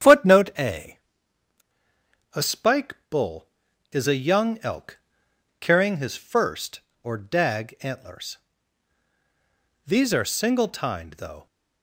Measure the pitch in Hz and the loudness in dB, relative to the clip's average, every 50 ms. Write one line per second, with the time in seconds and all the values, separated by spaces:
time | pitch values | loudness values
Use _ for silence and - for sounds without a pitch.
0 | - 269 294 285 - 185 190 196 196 - - - 139 117 87 78 - - - _ | 10 8 8 8 8 6 6 6 6 2 -4 -4 -4 -4 -4 -6 -12 -16 -20 _
1 | _ _ _ _ _ _ _ _ _ _ _ _ _ _ _ _ _ _ _ _ | _ _ _ _ _ _ _ _ _ _ _ _ _ _ _ _ _ _ _ _
2 | _ _ _ _ _ _ - 160 143 - - - - 214 262 285 277 - - _ | _ _ _ _ _ _ -8 -6 -6 -6 -6 0 0 2 2 2 -2 -8 -18 _
3 | _ _ - 147 117 87 80 80 _ _ _ _ _ _ _ _ _ _ - 143 | _ _ -2 -2 -2 -2 -6 -12 _ _ _ _ _ _ _ _ _ _ -6 -2
4 | 120 139 143 131 127 156 185 208 220 226 226 220 - 123 90 80 _ - - _ | 0 0 -2 -2 0 0 0 2 0 -2 -4 -4 -6 -6 -6 -6 _ -20 -20 _
5 | _ _ _ _ _ _ _ _ _ _ _ _ - - 170 180 196 208 202 147 | _ _ _ _ _ _ _ _ _ _ _ _ 0 2 2 4 2 0 -2 -4
6 | 135 113 - - - - - 240 202 104 78 - - - - - _ _ _ _ | -6 -8 -8 -12 -14 -2 -2 0 0 0 -4 -10 -12 -12 -14 -20 _ _ _ _
7 | _ 120 117 107 98 101 - 175 175 131 110 107 113 110 - _ - 135 127 - | _ -10 -10 -10 -8 -2 0 0 0 0 -2 -4 -8 -10 -16 _ -10 -10 -10 -10
8 | - 87 90 - - - - _ _ _ _ _ _ _ _ _ _ _ _ _ | -14 -20 -18 -14 -14 -14 -14 _ _ _ _ _ _ _ _ _ _ _ _ _
9 | _ _ _ _ _ _ _ _ _ _ _ _ _ _ _ _ _ 139 185 247 | _ _ _ _ _ _ _ _ _ _ _ _ _ _ _ _ _ 0 2 2
10 | 277 240 185 127 101 - - - - 233 254 247 226 - - - - 131 101 85 | 2 2 0 0 0 -2 -4 -2 -2 -2 0 0 -2 -4 -4 -6 -6 -6 -6 -6
11 | 85 80 76 - 92 82 76 71 - _ _ _ _ _ _ _ | -10 -14 -14 -14 -14 -14 -14 -18 -20 _ _ _ _ _ _ _